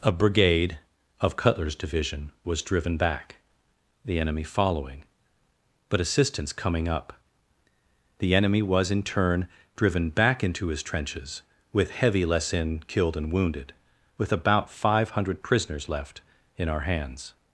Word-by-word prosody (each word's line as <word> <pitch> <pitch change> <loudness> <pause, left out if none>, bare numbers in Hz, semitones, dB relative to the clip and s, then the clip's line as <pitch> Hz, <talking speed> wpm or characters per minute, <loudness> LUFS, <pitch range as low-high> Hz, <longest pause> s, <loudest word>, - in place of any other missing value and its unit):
A - - +5
brigade 85 -3 +4 0.4
of - - +1
Cutler's 75 -2 +2
division 75 -2 -4
was 85 -1 -2
driven 85 -3 -1
back, - - -1 0.7
the 85 - -2
enemy 80 -1 -1
following, 80 -5 -2 0.9
but - - +2
assistance 130 - +1
coming 85 -1 -2
up 80 -2 -4 1.0
the 95 -1 +1
enemy 100 +2 +5
was 95 -1 +2
in 100 0 0
turn 90 -2 +1 0.3
driven 90 -5 +1
back 110 +10 +4
into 90 -1 -1
his 75 - -3
trenches 70 +4 -6 0.3
with - - +1
heavy 100 -8 +2
less 80 -1 +1
in 80 -3 -2
killed 80 -2 0
and 75 +1 -5
wounded, 80 -7 -1 0.4
with - - -3
about - - +3
five 110 +1 +2
hundred 95 -4 -3
prisoners 75 +1 0
left 75 -2 -7 0.3
in 85 -3 -3
our 75 +1 -3
hands. 70 -7 -4
85 Hz, 140 wpm, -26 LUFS, 80-95 Hz, 1.0 s, A